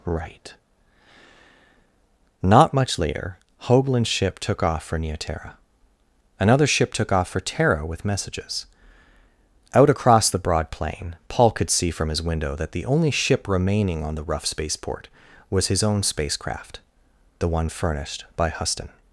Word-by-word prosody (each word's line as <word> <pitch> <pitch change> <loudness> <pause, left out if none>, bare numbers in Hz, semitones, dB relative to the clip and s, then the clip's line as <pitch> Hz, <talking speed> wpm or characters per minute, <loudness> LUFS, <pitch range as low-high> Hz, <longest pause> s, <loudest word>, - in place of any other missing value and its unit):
"Right." 80 -2 -8 1.9
Not 110 - +7
much 135 -2 +1
later, 95 +2 -5 0.3
Hoagland's 125 -2 +3
ship - - 0
took - - -4
off 80 -1 0
for 85 - -6
Neoterra. 80 -1 -8 0.8
Another 130 +9 +5
ship 125 - +3
took 110 - -2
off 90 -2 +2
for 95 - -5
Terra 95 - 0
with 80 +3 -10
messages. 100 -1 -5 1.1
Out 135 +4 +8
across 115 -6 +6
the 95 - -1
broad 80 -3 -1
plain, 85 -1 -9
Paul - - +4
could - - -4
see 85 -1 +3
from 80 0 -4
his 80 +1 -2
window 80 -4 -4
that 80 +1 -7
the 90 - -7
only 150 +4 +2
ship 135 -1 +1
remaining 95 -3 0
on 75 +1 -6
the 80 - -8
rough 75 -1 -5
spaceport 75 -1 -5 0.4
was 95 -1 +2
his 95 +1 +1
own 105 -1 +1
spacecraft; 75 -7 -3 0.6
the 85 - -1
one 80 -1 -2
furnished 80 -4 -6
by - - +1
Huston. - - -4
90 Hz, 145 wpm, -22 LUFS, 80-110 Hz, 1.9 s, Out